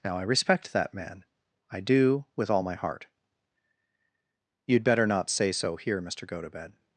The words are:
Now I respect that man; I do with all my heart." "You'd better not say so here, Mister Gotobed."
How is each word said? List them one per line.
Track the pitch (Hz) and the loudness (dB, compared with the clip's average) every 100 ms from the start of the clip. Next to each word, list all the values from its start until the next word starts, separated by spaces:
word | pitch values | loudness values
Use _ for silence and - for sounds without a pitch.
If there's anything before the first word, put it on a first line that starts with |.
Now | 98 90 | -4 -4
I | |
respect | 95 131 - 180 - | -2 0 2 0 0
that | 98 - | -2 -2
man; | 101 87 95 _ _ _ _ _ | -6 -12 -16 _ _ _ _ _
I | 95 | -10
do | 98 135 131 139 - - | 2 4 6 2 -4 -6
with | 107 | 0
all | 101 | 0
my | 92 85 | 0 -4
heart." | 82 - - _ _ _ _ _ _ _ _ _ _ _ _ _ _ _ - | -6 -6 -14 _ _ _ _ _ _ _ _ _ _ _ _ _ _ _ 2
"You'd | 120 | 4
better | 117 117 107 | 4 4 4
not | 98 85 | 2 0
say | - 98 | 0 0
so | 90 92 82 | 0 -4 -4
here, | - 98 | -4 -4
Mister | 87 - 90 | -6 -12 -10
Gotobed." | 87 78 80 82 _ _ | -10 -10 -12 -16 _ _